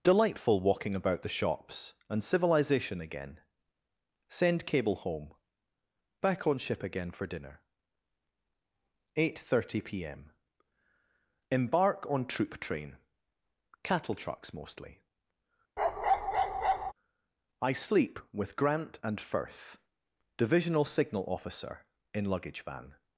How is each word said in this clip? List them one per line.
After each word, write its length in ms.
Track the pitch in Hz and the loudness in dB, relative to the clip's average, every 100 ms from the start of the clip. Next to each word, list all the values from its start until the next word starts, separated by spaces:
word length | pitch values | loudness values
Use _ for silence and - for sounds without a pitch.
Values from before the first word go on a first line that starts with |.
Delightful 580 | - 196 220 - - 101 | 6 6 4 2 2 4
walking 340 | 95 95 107 | 4 2 -2
about 260 | 98 95 87 | 0 0 0
the 80 | - | -2
shops 640 | - 92 76 - - - _ _ | 0 0 -2 -6 -8 -8 _ _
and 140 | 107 | -2
civilization 760 | - 180 175 156 139 135 - 90 | 2 2 4 4 4 2 0 -6
again. 400 | 80 73 69 87 _ _ _ _ _ _ _ _ _ | -8 -10 -10 -14 _ _ _ _ _ _ _ _ _
Send 360 | - 175 170 | 2 2 2
cable 300 | - 143 110 | 2 2 2
home. 380 | 92 92 78 73 - _ _ _ _ _ _ _ _ | 0 -4 -6 -10 -18 _ _ _ _ _ _ _ _
Back 260 | 196 180 160 | 0 2 0
on 100 | 135 | 0
ship 280 | - 117 | -2 -4
again 260 | 98 92 87 | -4 -4 -6
for 160 | - 95 | -6 -6
dinner. 360 | 85 69 71 _ _ _ _ _ _ _ _ _ _ _ _ _ _ _ - | -6 -10 -18 _ _ _ _ _ _ _ _ _ _ _ _ _ _ _ 0
Eight 200 | 160 - | 0 0
thirty 440 | - - - 110 | 0 0 2 -4
P 240 | - 98 | -4 -8
M 260 | 80 69 71 _ _ _ _ _ _ _ _ _ _ _ _ | -8 -10 -18 _ _ _ _ _ _ _ _ _ _ _ _
Embark 580 | 131 123 160 196 - - | 0 2 4 4 2 -2
on 180 | 139 127 | -2 0
troop 340 | - 107 - | 0 0 -2
train. 340 | - 78 73 69 _ _ _ _ _ _ _ - | -4 -4 -6 -16 _ _ _ _ _ _ _ -16
Cattle 320 | - 180 - | -2 0 0
trucks 380 | 104 - - - | -4 -4 -8 -10
mostly. 480 | 78 73 - 71 - _ _ _ _ _ _ _ - 719 784 - 762 - 440 762 762 740 762 762 - _ _ _ _ _ _ | -10 -12 -12 -14 -18 _ _ _ _ _ _ _ -2 -2 0 2 2 2 0 0 0 0 0 -2 -10 _ _ _ _ _ _
I 120 | 127 | 0
sleep 460 | 131 - 208 120 - - | 2 4 4 2 -4 -10
with 220 | 101 98 | -6 -6
Grant 420 | - 143 156 156 - | 0 0 0 -4 -6
and 180 | 110 104 | -4 -4
Firth, 560 | - 92 64 - - - _ _ _ _ _ - | -2 -4 -4 -12 -18 -18 _ _ _ _ _ 0
Divisional 480 | 113 170 170 160 | 2 4 4 2
Signal 400 | 147 - 147 101 90 | 4 2 2 -2 -4
Officer, 580 | 90 90 - - - _ _ _ | -4 -2 -2 -4 -10 _ _ _
in 140 | 107 | -4
luggage 360 | 101 92 76 - | 0 -2 -4 -10
van. 380 | - 67 67 - _ | -10 -10 -12 -20 _